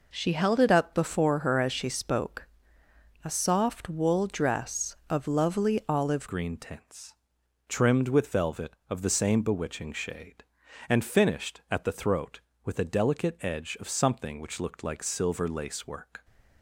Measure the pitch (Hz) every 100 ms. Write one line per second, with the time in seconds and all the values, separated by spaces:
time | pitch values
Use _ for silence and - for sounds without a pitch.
0 | _ - - 156 190 233 247 175 - -
1 | 160 - 156 147 147 131 127 - 127 -
2 | - 127 90 - - _ _ _ _ -
3 | - _ 156 - - 185 233 - - 160
4 | 160 175 196 - 143 110 127 - - -
5 | _ 151 151 147 160 190 208 214 - 147
6 | 143 143 - 92 85 82 - 78 _ -
7 | - _ _ _ _ _ _ - 120 127
8 | 123 139 - 101 85 76 80 _ _ 92
9 | 95 - 101 110 110 95 80 - 78 -
10 | - 78 - - - _ _ - - 120
11 | - 202 190 78 - - _ 95 - -
12 | 104 90 - - _ _ - - 82 101
13 | 113 143 170 - 92 78 80 - - -
14 | 135 - 78 73 78 - 87 - 82 78
15 | - - 90 85 85 80 71 - - 71
16 | - - _ _ _ _